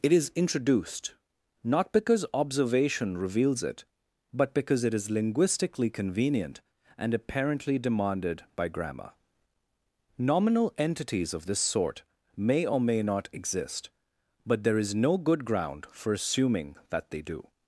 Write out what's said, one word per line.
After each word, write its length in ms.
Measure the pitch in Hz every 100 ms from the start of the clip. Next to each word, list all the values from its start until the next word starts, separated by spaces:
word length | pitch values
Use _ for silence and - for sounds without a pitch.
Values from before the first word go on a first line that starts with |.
It 80 | 143
is 200 | 170 143
introduced, 800 | - 139 151 127 120 - - - - _ _ _ _
not 280 | 117 147 196
because 340 | 214 220 226 175
observation 840 | 131 147 135 123 127 139 - 107 87
reveals 420 | 92 104 135 123
it, 240 | 76 - - _ _ _ _
but 180 | 123 135
because 320 | 147 135 131
it 120 | 117
is 160 | 110 101
linguistically 800 | 107 110 113 190 - 180 - 117
convenient 720 | - 98 92 135 135 78 - _ _ _ -
and 160 | 113
apparently 640 | 113 - 139 139 147 139 135
demanded 640 | 123 110 101 98 90 80 -
by 120 | - 87
grammar. 440 | 80 80 64 50 _ _ _ _ _ _ _ _ _ _ -
Nominal 560 | 127 165 214 233 233
entities 600 | - 156 165 143 104 82
of 120 | 82
this 140 | 85 101
sort 440 | - 110 82 - _ _ _ -
may 280 | 107 143
or 140 | 151 135
may 240 | 120 113
not 240 | 104 98 -
exist, 560 | - - 95 - - - _ _ _ _ _ -
but 160 | 113
there 160 | 110 110
is 160 | 104
no 220 | 104 131 185
good 260 | 156 165
ground 420 | 117 104 78 73 -
for 220 | - -
assuming 640 | 104 - - 131 104 73 71 _
that 200 | 82 -
they 100 | 78
do. 280 | 78 78 - _